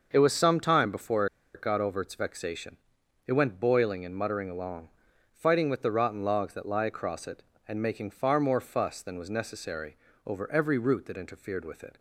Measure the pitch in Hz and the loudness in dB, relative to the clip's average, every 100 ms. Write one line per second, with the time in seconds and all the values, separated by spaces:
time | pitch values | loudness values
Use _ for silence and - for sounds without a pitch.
0 | _ 139 143 - 170 165 160 160 113 - | _ 6 6 6 4 4 4 4 2 -2
1 | - 110 101 _ _ - 113 104 104 95 | -2 0 0 _ _ -6 -2 0 0 -2
2 | 90 - 98 - 90 85 - 87 _ _ | -6 -6 -6 -4 -6 -6 -12 -18 _ _
3 | _ _ - 131 135 92 120 123 113 92 | _ _ -2 2 2 0 2 4 2 -2
4 | 90 92 104 104 95 90 90 85 85 _ | -6 -4 -2 -2 -4 -6 -6 -8 -14 _
5 | _ _ _ _ 160 170 151 131 123 107 | _ _ _ _ 2 4 2 0 0 2
6 | 117 104 101 104 98 - 101 104 110 - | 0 0 0 0 -2 -6 -2 -2 -2 -2
7 | 95 80 - - _ _ - 107 113 104 | -6 -6 -10 -14 _ _ -10 -4 -4 -4
8 | 104 - 131 147 143 127 - 123 95 - | -10 -2 2 2 2 0 0 -2 -2 -4
9 | - 90 87 110 110 - - 80 78 - | -10 -10 -4 -4 -6 -10 -8 -8 -8 -14
10 | _ _ - 98 101 156 151 135 120 113 | _ _ -8 -6 -2 0 2 0 2 0
11 | - 95 87 - - 92 82 - - - | -2 -10 -10 -12 -6 -6 -6 -12 -16 -16